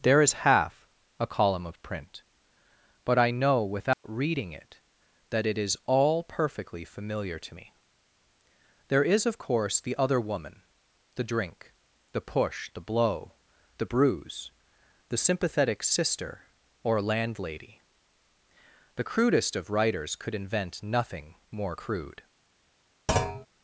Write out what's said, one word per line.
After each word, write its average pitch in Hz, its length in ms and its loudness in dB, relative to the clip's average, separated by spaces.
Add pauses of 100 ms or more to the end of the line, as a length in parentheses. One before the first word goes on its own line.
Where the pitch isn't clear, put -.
There 139 180 6
is 143 120 4
half - 540 2 (320)
a 120 80 -2
column 95 400 0
of - 160 -12
print, - 400 -12 (800)
but 123 140 4
I 120 100 4
know 127 340 2
without 101 460 -4
reading 123 420 -4
it - 260 -16 (520)
that 110 160 -2
it 107 120 0
is 101 280 -2
all 147 380 2
perfectly - 600 -4
familiar 104 540 -6
to - 180 -14
me. - 200 -20 (1120)
There 139 160 4
is, 196 240 2
of 226 120 -2
course, 110 420 0
the 123 160 -4
other 131 240 2
woman, 98 420 -8 (540)
the 127 80 -2
drink, 107 480 -4 (400)
the - 80 -2
push, - 520 -2
the - 80 -12
blow, 107 520 -2 (440)
the - 80 -2
bruise, 120 680 0 (560)
the 120 80 -2
sympathetic 147 680 2
sister - 600 -2 (420)
or 110 180 2
landlady. 107 760 -4 (1120)
The 123 100 -4
crudest 208 520 2
of 92 140 -6
writers 104 440 0
could 107 200 -6
invent 98 460 -4
nothing 104 540 -4 (160)
more 90 240 -4
crude." 80 500 -6 (1400)